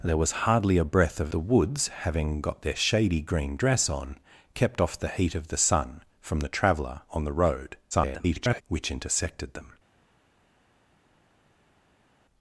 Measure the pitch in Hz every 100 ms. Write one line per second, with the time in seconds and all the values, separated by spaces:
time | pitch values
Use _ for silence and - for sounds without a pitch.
0 | 87 80 80 - - 113 101 90 78 95
1 | 85 - 76 82 87 120 85 143 - -
2 | - 80 76 76 78 - 76 65 - 110
3 | 104 82 76 85 71 69 131 127 - 71
4 | 67 69 _ - _ - 117 - 87 -
5 | 85 - 90 82 78 82 - 85 64 65
6 | - _ - 78 71 - 101 78 64 71
7 | _ 82 73 73 87 65 69 - _ 117
8 | 67 67 90 80 123 - _ 85 - 65
9 | 76 - 80 - 67 - - - _ _
10 | _ _ _ _ _ _ _ _ _ _
11 | _ _ _ _ _ _ _ _ _ _
12 | _ _ _ _